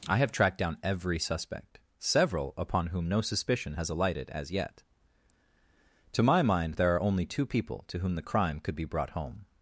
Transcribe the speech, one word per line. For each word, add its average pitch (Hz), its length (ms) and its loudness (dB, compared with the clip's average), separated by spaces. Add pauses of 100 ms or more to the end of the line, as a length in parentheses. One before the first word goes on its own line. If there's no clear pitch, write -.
"I 90 100 2
have 131 140 4
tracked 95 260 4
down 82 240 0
every 90 380 0
suspect, - 600 -6 (200)
several 92 580 0
upon 85 300 0
whom 85 200 -2
no 101 140 2
suspicion 107 540 -2
has 80 160 -4
alighted 80 400 -2
as 73 200 -8
yet. - 360 -6 (1300)
To 123 100 2
my 156 180 6
mind 87 340 2
there 87 200 4
are 87 60 2
only 95 260 2
two - 220 -4
people - 400 -4
to 92 100 -8
whom 90 160 0
the 80 140 -6
crime 82 320 0
could 80 160 -6
be 80 100 -4
brought 76 260 -4
home." 78 340 -8 (160)